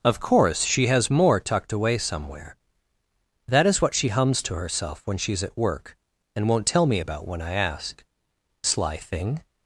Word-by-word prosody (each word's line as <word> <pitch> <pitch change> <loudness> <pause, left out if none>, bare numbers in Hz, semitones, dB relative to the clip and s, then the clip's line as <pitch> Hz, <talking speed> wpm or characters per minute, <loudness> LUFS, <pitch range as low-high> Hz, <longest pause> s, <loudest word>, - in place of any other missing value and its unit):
Of - - +2
course - - +3
she 130 -2 +3
has 125 -2 +3
more 170 +4 +5
tucked 105 -2 -3
away 110 +2 0
somewhere. 75 -4 -7 0.9
That 140 +8 +5
is 195 -4 +3
what 165 - +2
she 135 - +2
hums 130 0 +1
to - - -4
herself - - -5
when 100 -2 -5
she's 100 0 -3
at - - -10
work, - - -4 0.4
and 105 +1 -2
won't 115 -2 +1
tell 175 -1 +4
me 110 - +1
about 80 -3 -7
when 90 -2 -8
I 85 +2 -7
ask. 95 -7 -4 0.6
Sly - - 0
thing! 130 - -6
110 Hz, 180 wpm, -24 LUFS, 90-130 Hz, 0.9 s, more